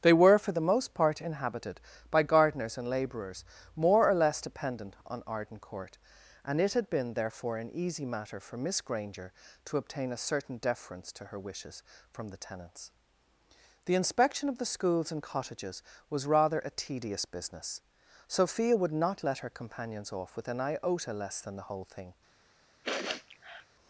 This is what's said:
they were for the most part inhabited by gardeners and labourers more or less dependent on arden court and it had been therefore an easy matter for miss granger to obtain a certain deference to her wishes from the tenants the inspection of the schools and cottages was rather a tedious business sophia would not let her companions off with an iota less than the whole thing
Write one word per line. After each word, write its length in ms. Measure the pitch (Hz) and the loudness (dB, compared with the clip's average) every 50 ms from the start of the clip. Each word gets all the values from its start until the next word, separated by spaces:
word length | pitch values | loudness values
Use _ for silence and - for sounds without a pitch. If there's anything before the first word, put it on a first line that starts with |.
they 120 | - 170 170 | 10 8 10
were 260 | 165 180 190 208 208 | 12 12 10 10 8
for 120 | - - | 6 0
the 160 | 170 165 160 | -2 0 2
most 260 | 170 202 254 254 - _ | 4 2 2 0 -4 _
part 280 | - 165 151 156 - | 2 2 2 2 0
inhabited 580 | 156 170 156 139 135 120 110 117 - 107 92 - - - - - - - | -6 -8 -6 -2 -4 -4 -4 -4 -8 -8 -10 -10 -16 -20 -20 -20 -10 2
by 140 | - 156 156 | 4 4 4
gardeners 540 | - 160 160 156 156 147 143 113 113 - | 8 8 8 8 8 4 -2 -4 -4 -4
and 100 | 135 120 | -6 -4
labourers 560 | 120 127 131 135 123 127 113 101 95 92 - - - - - - - - | -2 0 0 -2 -2 -4 -8 -8 -8 -10 -12 -16 -18 -20 -20 -20 -14 -4
more 340 | 160 160 170 196 220 226 - | 2 4 6 8 8 8 6
or 60 | 196 | 6
less 260 | 175 160 151 147 - | 6 4 4 2 0
dependent 540 | - 143 _ - - 135 123 113 104 98 - - _ | -10 -10 _ -6 -6 -6 -4 -6 -10 -12 -14 -16 _
on 180 | - 117 120 - | -10 -10 -10 -8
arden 320 | - 113 107 107 _ 110 107 | -6 -6 -6 -6 _ -12 -16
court 380 | - - - 98 95 - - _ _ - - - - - - - _ | -14 -12 -10 -10 -10 -10 -14 _ _ -20 -20 -20 -20 -20 -20 -14 _
and 160 | - 143 156 | -2 0 0
it 140 | 185 202 - | 0 2 0
had 160 | 247 208 _ | -2 -2 _
been 240 | 170 143 123 120 113 | -2 -2 -2 -2 -2
therefore 440 | 123 110 110 - - - 120 113 | -2 -2 -2 -4 -4 -6 -4 -4
an 120 | 110 113 117 | -4 -6 -8
easy 360 | - 165 175 180 156 - 143 | -6 -4 -4 -4 -4 -4 -6
matter 340 | 123 120 107 107 - - 123 | -6 -6 -6 -6 -8 -12 -12
for 180 | - - - | -12 -10 -8
miss 240 | 117 131 170 196 - | -6 -4 -4 -4 -4
granger 500 | - - 123 107 104 104 98 101 92 92 _ - - - - _ _ | -4 -4 -6 -4 -4 -8 -10 -12 -14 -14 _ -20 -20 -20 -20 _ _
to 120 | - - | -4 -4
obtain 340 | 143 - - - 143 131 127 | -4 -4 -4 -6 -6 -4 -4
a 120 | 123 117 - | -4 -6 -4
certain 340 | - 156 143 - - 131 | -2 -2 -2 -2 -6 -10
deference 540 | 110 - 127 120 - - - 92 92 90 - - | -2 0 -2 -2 -2 -6 -12 -14 -12 -12 -14 -14
to 120 | - 104 | -14 -14
her 140 | - - 101 | -10 -10 -8
wishes 440 | 95 101 92 - - 76 - - _ _ - - - _ | -8 -8 -10 -10 -12 -12 -16 -16 _ _ -20 -20 -20 _
from 180 | - - 113 104 | -12 -10 -10 -10
the 80 | 95 | -10
tenants 540 | - - - 101 90 87 82 _ - - - _ _ _ _ _ _ _ _ _ _ _ _ _ _ _ _ _ _ _ | -12 -14 -14 -12 -14 -14 -16 _ -18 -18 -18 _ _ _ _ _ _ _ _ _ _ _ _ _ _ _ _ _ _ _
the 100 | - 180 | 0 2
inspection 540 | 185 180 - - - 247 285 - - 285 285 | 2 2 2 4 4 4 4 2 -2 -4 -4
of 80 | 254 | -2
the 80 | - 254 | -2 -4
schools 460 | - - - - 180 170 170 156 - | -4 -2 0 2 2 2 2 0 -2
and 120 | 165 151 - | -6 -8 -8
cottages 600 | - - 139 131 - 117 - - 95 92 - _ - - - _ _ | -4 -4 -4 -4 -4 -10 -10 -10 -10 -10 -10 _ -18 -20 -20 _ _
was 160 | 151 143 131 | -6 -4 0
rather 340 | 143 156 151 156 156 160 156 | 4 6 6 6 4 2 0
a 120 | - 143 | -2 -4
tedious 540 | _ - - - 139 123 113 107 101 - - | _ -8 -8 -6 -6 -6 -4 -4 -4 -4 -4
business 560 | _ - 87 85 - - 80 - - - - _ _ _ _ _ _ - - - | _ -6 -8 -8 -8 -10 -10 -10 -10 -10 -10 _ _ _ _ _ _ -20 -20 -12
sophia 500 | _ - - 185 170 - - 226 233 240 | _ 2 2 2 2 2 0 4 4 4
would 160 | 202 185 165 156 | 4 4 0 0
not 300 | 156 165 180 196 - - | 0 0 0 -2 -2 -2
let 160 | 143 131 - | -2 -2 -2
her 100 | - 120 | -6 -10
companions 640 | _ - 127 110 - - 117 113 110 104 104 - | _ -10 -12 -12 -8 -10 -8 -8 -8 -10 -10 -8
off 240 | 107 95 92 - - | -8 -8 -8 -8 -10
with 120 | 117 - | -10 -8
an 140 | 123 120 123 | -6 -4 -4
iota 520 | 131 143 156 - - 180 180 170 - 127 107 | -2 -4 -4 -2 -2 -2 -2 -2 -2 -6 -6
less 280 | 104 101 95 - - | -6 -6 -6 -6 -8
than 160 | - 107 98 | -8 -8 -10
the 120 | 98 95 - | -10 -10 -8
whole 160 | 104 95 95 | -10 -10 -10
thing 300 | - - - 92 90 90 _ _ _ _ _ _ _ _ _ _ _ _ _ _ - - - - - - - - _ - _ - - - - - _ _ _ _ | -12 -14 -14 -14 -16 -18 _ _ _ _ _ _ _ _ _ _ _ _ _ _ -6 -6 -6 -6 -6 -8 -8 -10 _ -20 _ -20 -20 -20 -20 -20 _ _ _ _